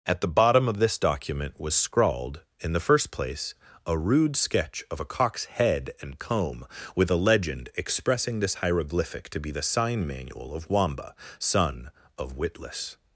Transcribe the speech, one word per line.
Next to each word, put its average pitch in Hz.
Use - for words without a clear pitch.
At 90
the 98
bottom 120
of 104
this 110
document 73
was 78
scrawled, 69
in 82
the 85
first -
place, 67
a 82
rude 139
sketch -
of 80
a 82
cock's -
head 80
and 71
comb, 71
with 90
a 90
legend 85
expressing 117
this -
hieroglyphic 85
to 80
be 73
the 71
sign 117
manual 64
of 80
Wamba, 90
son 65
of 67
Witless. -